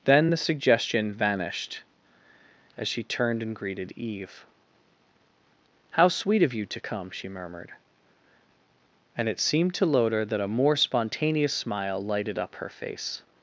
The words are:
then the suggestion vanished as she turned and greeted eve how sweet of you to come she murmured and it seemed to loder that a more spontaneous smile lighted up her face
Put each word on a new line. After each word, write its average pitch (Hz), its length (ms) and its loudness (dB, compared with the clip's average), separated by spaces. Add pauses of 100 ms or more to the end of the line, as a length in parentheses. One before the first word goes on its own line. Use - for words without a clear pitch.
then 151 260 8
the 165 80 4
suggestion 117 760 2
vanished 101 680 -2 (960)
as 110 100 -4
she - 160 -6
turned 117 400 -2
and 110 120 -6
greeted 98 420 -8
eve 104 480 -8 (1500)
how 170 160 6
sweet 196 360 2
of 127 100 2
you 107 140 -4
to - 120 -8
come 95 320 -8
she - 160 -12
murmured 90 440 -10 (1500)
and 117 100 0
it 107 140 -2
seemed 175 340 2
to 202 100 2
loder 113 400 2
that 104 140 -2
a 101 80 0
more 131 300 2
spontaneous 147 760 0
smile 98 480 -4
lighted 104 380 -2
up 92 180 -6
her - 120 -8
face - 520 -8 (220)